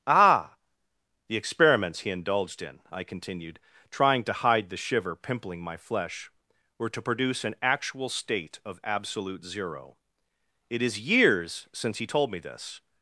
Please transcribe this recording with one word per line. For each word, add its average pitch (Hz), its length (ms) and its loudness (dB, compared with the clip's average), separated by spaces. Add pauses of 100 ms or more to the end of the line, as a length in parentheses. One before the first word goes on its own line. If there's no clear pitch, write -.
"Ah!" 147 480 6 (720)
"The 110 100 -2
experiments 107 600 4
he - 100 -6
indulged 92 540 -2
in," 67 180 -14 (100)
I 92 120 -8
continued, 87 560 -10 (320)
trying 135 320 4
to - 180 -4
hide 113 300 4
the 92 60 -8
shiver 92 380 -2
pimpling 95 460 -8
my 85 160 -8
flesh, - 540 -6 (480)
"were 113 100 -2
to 110 140 -8
produce 127 400 0
an 107 180 -2
actual 131 480 -2
state 95 560 -4
of 92 180 -10
absolute 101 600 -6
zero. 85 520 -8 (760)
It 120 100 -2
is 117 160 0
years 117 760 2
since - 280 -6
he 90 80 -6
told 143 260 0
me 95 80 -8
this 71 420 -14 (220)